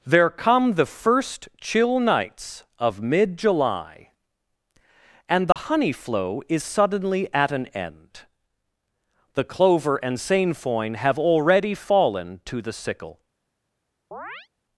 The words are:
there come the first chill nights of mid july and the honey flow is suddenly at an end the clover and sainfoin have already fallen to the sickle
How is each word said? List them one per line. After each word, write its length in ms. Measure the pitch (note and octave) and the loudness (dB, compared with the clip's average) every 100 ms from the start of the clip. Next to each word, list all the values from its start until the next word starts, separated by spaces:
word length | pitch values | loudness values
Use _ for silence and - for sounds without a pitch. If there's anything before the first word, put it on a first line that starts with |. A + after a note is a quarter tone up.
there 260 | - E3 E3+ | 4 4 4
come 420 | - A3+ B3 B3+ | 2 2 4 2
the 140 | F3 C#3 | 0 -2
first 600 | - A3+ B3+ - - - _ | -2 0 0 0 -12 -18 _
chill 400 | - A3 A#3+ B3+ | -2 0 2 2
nights 640 | A#3 C#3+ F#2 - - - _ _ | 2 2 0 -10 -20 -20 _ _
of 240 | A#2+ G2+ | -2 0
mid 340 | A#2 E3 G#3+ E3+ | 0 2 0 0
july 720 | A3 E3+ B2+ F#2 D#2 D#2+ E2+ _ _ _ _ _ _ _ _ _ _ _ - | 0 2 0 -2 -8 -18 -20 _ _ _ _ _ _ _ _ _ _ _ -2
and 180 | F3+ F3+ | 0 0
the 220 | - - | -6 -2
honey 220 | D#4 A3 | 0 0
flow 500 | B2 - G#2+ F#2 A2+ - | -2 -4 -2 -2 -6 -4
is 140 | D#3+ | -4
suddenly 680 | - - G3+ G3+ F#3+ F#3+ F#3+ | -2 0 0 0 -2 -4 -2
at 200 | C#3+ C#3+ | 0 0
an 160 | C#3+ B2 | -2 -6
end 540 | G2+ E2+ D#2 D#2+ - - _ _ _ _ _ _ _ _ _ _ | -8 -8 -12 _ -20 -20 _ _ _ _ _ _ _ _ _ _
the 80 | - | -6
clover 540 | C3 - F#3 E3+ D3+ C#3 | -6 2 4 4 2 -2
and 220 | B2+ B2+ | -2 -6
sainfoin 760 | - F#3+ F#3 D3+ C3 A2+ A2 | 0 0 0 -2 -4 -2 -4
have 240 | A2 C#3 C3+ | -2 0 2
already 560 | E3 D#3+ D3+ F#3+ G#3 | 2 4 4 4 2
fallen 640 | G3 - G3+ D3 G2 F2 F#2 | -8 2 4 4 0 -8 -12
to 180 | - B2 | -10 -8
the 100 | A2 | -8
sickle 480 | - - G2 D#2+ D#2+ _ _ _ _ _ _ _ _ _ A3 F#4 C5+ F#5+ _ _ | -8 -8 -8 -12 -18 _ _ _ _ _ _ _ _ _ -16 -16 -16 _ _ _